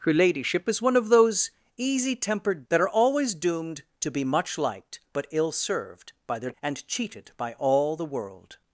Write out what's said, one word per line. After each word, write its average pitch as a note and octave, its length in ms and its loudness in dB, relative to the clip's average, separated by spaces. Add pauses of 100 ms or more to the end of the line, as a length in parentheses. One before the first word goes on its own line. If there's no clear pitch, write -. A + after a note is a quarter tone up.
Her D#3+ 140 2
ladyship D#3+ 520 2
is A3 140 -2
one B3 140 2
of A3+ 140 2
those A3+ 420 6 (260)
easy C4 380 -2
tempered G3+ 540 -2
that E3 140 4
are F#3+ 60 2
always B3+ 460 2
doomed E3 480 -4 (180)
to D#3 100 -4
be C#3 140 -2
much D3+ 340 0
liked, A2 420 -6 (140)
but C#3+ 160 -4
ill D#3 220 0
served, G2 600 -6 (140)
by A#2 120 -4
their A#2+ 240 -6
and C#3+ 240 -6
cheated - 500 -10
by A#2 180 -6
all C#3+ 420 0
the E3 100 -6
world. G2 520 -10 (160)